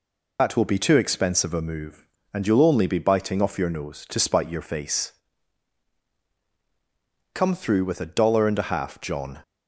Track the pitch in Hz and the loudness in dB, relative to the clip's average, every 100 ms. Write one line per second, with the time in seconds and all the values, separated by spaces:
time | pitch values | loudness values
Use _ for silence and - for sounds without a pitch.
0 | _ _ _ - 120 - 101 98 - 147 | _ _ _ -2 0 2 0 0 4 4
1 | - - 92 90 85 82 82 80 76 - | 4 0 0 0 -2 -2 -4 -6 -10 -14
2 | _ _ _ 101 98 113 160 131 92 90 | _ _ _ -4 2 6 6 4 2 0
3 | 87 98 - 95 101 - 87 80 73 76 | 2 0 0 -2 -2 0 -4 -4 -8 -14
4 | - 117 - 87 78 82 - 80 73 - | -8 -4 0 0 -2 -8 -6 -8 -4 -6
5 | - _ _ _ _ _ _ _ _ _ | -6 _ _ _ _ _ _ _ _ _
6 | _ _ _ _ _ _ _ _ _ _ | _ _ _ _ _ _ _ _ _ _
7 | _ _ _ - 185 180 - 98 92 87 | _ _ _ -2 -2 -2 0 0 0 -4
8 | 85 98 113 113 107 104 - 85 67 - | -4 2 4 4 2 0 -2 -4 -4 -10
9 | - 76 67 69 - _ | -8 -6 -6 -12 -20 _